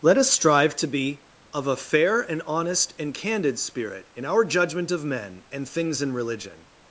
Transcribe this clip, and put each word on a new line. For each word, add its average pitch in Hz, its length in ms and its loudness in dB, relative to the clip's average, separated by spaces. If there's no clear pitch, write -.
Let 175 140 8
us 269 140 4
strive 147 460 4
to 165 100 -2
be 139 380 -4
of 143 140 -4
a 131 100 0
fair, 185 440 2
and 165 260 -4
honest, 170 500 -2
and 147 160 -6
candid 180 460 -2
spirit 101 560 -8
in 120 80 -10
our 196 220 2
judgment 170 440 0
of 170 160 -2
men 104 460 -6
and 139 180 -8
things 165 320 -2
in 139 100 -2
religion. 107 540 -6